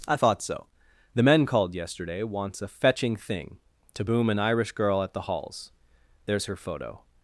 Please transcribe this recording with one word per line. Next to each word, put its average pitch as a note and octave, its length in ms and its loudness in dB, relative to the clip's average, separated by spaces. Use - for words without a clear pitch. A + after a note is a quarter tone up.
"I D3+ 80 2
thought A#2 280 4
so. - 260 -8
The A#2 80 2
men C#3+ 240 6
called G2 280 2
yesterday E2+ 480 -8
wants G2+ 380 -6
a G2 80 -8
fetching B2+ 480 2
thing F2+ 420 -8
to G#2+ 100 -6
boom A#2 260 2
an G#2 100 2
Irish A2+ 340 0
girl G2 300 2
at F#2 100 -6
the F#2 100 -6
halls. - 480 -8
There's G#2 220 -2
her G2 100 -8
photo." C2+ 480 -10